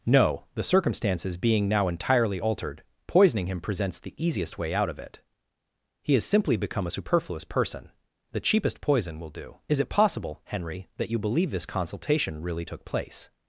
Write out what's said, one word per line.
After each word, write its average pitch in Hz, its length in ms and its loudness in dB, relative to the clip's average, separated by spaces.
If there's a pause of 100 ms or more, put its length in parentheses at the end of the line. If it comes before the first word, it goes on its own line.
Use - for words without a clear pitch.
No: 110 400 4 (100)
the 110 80 -2
circumstances 101 720 2
being 104 320 2
now 104 180 2
entirely 101 540 2
altered, 85 440 -4 (220)
poisoning 120 420 4
him 92 120 -4
presents 98 400 -2
the - 160 -12
easiest 139 420 -2
way 82 160 -2
out 98 140 0
of 73 120 -8
it. - 200 -14 (840)
He 143 120 2
has 113 100 4
simply 180 320 4
become 95 320 -2
a 87 40 -2
superfluous 87 560 -2
person. - 460 -2 (420)
The 104 80 -2
cheapest - 400 0
poison 87 380 0
will 80 120 -8
do. 73 260 -12 (120)
Is 143 100 2
it 131 100 0
possible, 95 560 0
Henry, 90 420 -6 (100)
that 104 120 -4
you 113 80 -2
believe 117 340 0
this 92 140 -2
consultation 90 760 -2
really 85 240 -4
took 82 200 -8
place?' - 460 -6 (200)